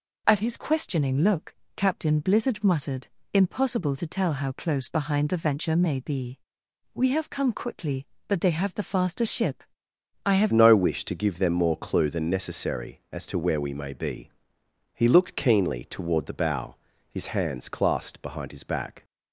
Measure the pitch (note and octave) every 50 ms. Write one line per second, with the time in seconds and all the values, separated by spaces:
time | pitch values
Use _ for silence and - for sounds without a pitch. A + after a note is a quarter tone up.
0 | _ _ _ _ _ - G#3+ - G3+ A#3+ - - - - D4+ D#4 - - - D#3+
1 | C#3+ C3+ C3 C3+ D#3+ G#3 G3 D3 _ - _ _ - _ _ - G3 G3 - _
2 | - D3+ D3+ D3+ D3+ F#3 G3 A3 - C#4 G#3+ - - G3 F3 D3+ - D3 C3+ C3
3 | - _ - - - _ - G3 F#3+ - - - C4+ B3+ - A3 - D3 C#3 -
4 | - D#3 - F#3+ F#3+ E3+ D3 C3+ C#3+ C3+ C3 - - E3+ D3 C#3 B2+ - - -
5 | C#3 D3 D3 C#3+ D3 D3+ F#3 E3 - D3+ C#3 C#3+ - E3 D#3+ E3+ F3+ E3+ C#3 C3
6 | - - C#3+ C3+ B2+ A#2+ C3 _ _ _ _ _ _ _ _ _ _ _ _ A#3
7 | B3+ B3+ C4 D#4 D4+ - - - C#4 C4 G#3+ - - - - - - D3+ C3+ C3
8 | - _ - - _ - G3+ F3 - F3+ D#3+ D#3+ F#3+ G3+ - - F#3 - - F#3
9 | F3+ F3+ - - A#3 - - - A3 D3 B2+ _ - _ _ _ _ _ _ _
10 | _ _ _ _ _ G2+ F#2+ F#2+ G#2+ G2+ A2+ A2+ A2+ A2+ A2+ G2+ F2+ E2 C#2+ -
11 | - - F#2+ D#2+ G#2 G#2 E2+ F2 F#2+ F2 E2+ F2 F2 E2 D#2+ - - - - F2
12 | D#2 D2+ D2 E2+ D#2+ E2 F#2 F#2 - - D#2 - - D#2 C#2 B1 A#1 A1+ B1+ _
13 | _ _ - F2 - - - F2+ D#2+ F2 D#2+ D2+ C#2+ C#2+ C#2 C#2+ C#2+ C#2 C2+ -
14 | D#2+ D2+ B1+ A1+ A#1 - _ _ _ _ _ _ _ _ _ _ _ _ _ _
15 | A#2+ A#2+ B2+ F3 F3+ - - - - C3 A2+ G#2 F#2 D#2+ C2+ A#1+ - _ - -
16 | F2 E2 E2+ D#2+ C#2+ - D2 - E2+ D#2+ D2 C2 A1+ A1+ - _ _ _ _ _
17 | _ _ _ F#2+ - - - G#2 F2+ D#2+ C#2 B1+ - - - - G2+ F2 D#2 C2+
18 | - - - - - D2 D2 D2 C#2+ C2 D2 C#2 - - D#2+ C#2+ A1 G1+ - -
19 | _ _ _ _ _ _